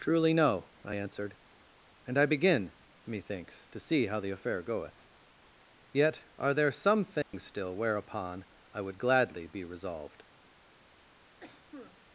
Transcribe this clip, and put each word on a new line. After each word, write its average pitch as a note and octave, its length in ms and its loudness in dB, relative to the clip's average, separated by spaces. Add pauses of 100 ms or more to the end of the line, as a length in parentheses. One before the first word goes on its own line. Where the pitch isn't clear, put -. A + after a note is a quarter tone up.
Truly D#3+ 320 4
no, C3 320 4 (180)
I G2+ 120 -6
answered; G2+ 420 -6 (720)
and B2+ 100 -2
I C#3+ 80 6
begin, C#3 460 4 (340)
methinks, G2+ 640 -8
to - 140 -14
see C#3+ 260 0
how G#2 140 -2
the G2 100 -4
affair F#2+ 320 -4
goeth. F2+ 420 -6 (880)
Yet D3+ 300 2 (160)
are C#3 160 2
there D3 180 4
some G#3 320 4
things - 400 -4
still F#2 320 -6
whereupon G2 680 -2 (300)
I G#2 80 -4
would F#2+ 160 -8
gladly B2 480 2
be F2+ 180 -8
resolved. E2 600 -10 (1900)